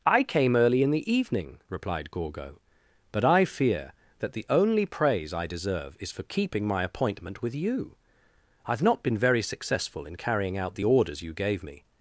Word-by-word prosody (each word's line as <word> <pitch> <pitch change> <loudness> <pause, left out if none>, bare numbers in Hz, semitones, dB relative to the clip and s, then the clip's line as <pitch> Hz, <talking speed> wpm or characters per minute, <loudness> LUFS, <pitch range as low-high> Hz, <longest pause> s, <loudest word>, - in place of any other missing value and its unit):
"I 235 +4 +7
came 135 - +3
early 120 +2 +6
in 135 - +4
the 155 +7 0
evening," 240 - -1
replied - - -6
Gorgo. 75 -5 -8 0.6
"But - - 0
I 180 +3 +8
fear 135 -7 0 0.3
that - - -4
the 110 - -8
only 210 +1 +4
praise 135 - 0
I 85 0 -3
deserve 85 -5 -5
is - - -7
for - - -10
keeping 180 - -2
my 95 -3 0
appointment 95 +2 -4
with 120 +2 -3
you. 210 - -3 0.7
I've - - -2
not 235 +1 +4
been 120 -6 +1
very 125 0 +4
successful 90 - -3
in 85 - -12
carrying 100 -3 -2
out 95 -2 -4
the 100 - -3
orders 105 - +3
you 80 -1 -9
gave 100 +2 -2
me." 70 -1 -15
105 Hz, 185 wpm, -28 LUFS, 90-150 Hz, 0.7 s, I